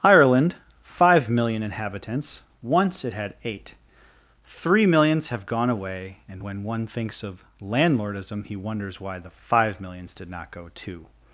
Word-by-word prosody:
Ireland 150 -4 +7 0.3
five 175 -8 +4
million 115 -2 0
inhabitants; 110 +5 -7 0.2
once 180 +6 +1
it 120 - -5
had 105 -2 -7
eight. 110 -4 -9 0.7
Three 200 +5 +3
millions 155 -2 +4
have 120 -5 -7
gone 115 +3 -1
away, 95 -3 -6
and 95 +1 -14
when 100 0 -9
one 115 +1 -4
thinks 110 -1 -6
of 100 -2 -12 0.2
landlordism 105 - -1
he 105 - -10
wonders 100 -1 -8
why 95 -2 -9
the 90 +1 -17
five 110 +3 0
millions 90 -2 -13
did 95 -2 -15
not 85 -3 -12
go, 85 - -14
too. 85 -5 -12
105 Hz, 155 wpm, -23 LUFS, 95-125 Hz, 0.7 s, Ireland